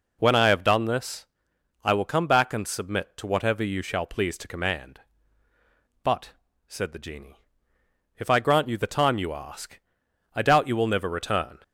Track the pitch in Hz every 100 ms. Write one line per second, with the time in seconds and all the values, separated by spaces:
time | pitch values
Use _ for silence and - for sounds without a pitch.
0 | _ _ 113 120 113 95 95 107 113 123
1 | - - _ _ _ _ _ _ 107 101
2 | 98 160 165 127 127 113 98 - 92 104
3 | - - 101 98 113 107 107 95 - 95
4 | 85 - 92 - - 85 90 98 65 -
5 | _ _ _ _ _ _ _ _ _ _
6 | 135 120 - _ _ _ _ - 92 78
7 | 80 71 67 - _ _ _ _ _ _
8 | _ _ 117 120 117 147 123 113 110 -
9 | 143 117 87 73 69 - - - _ _
10 | _ _ _ - 113 151 131 113 113 101
11 | 90 85 - 101 78 - _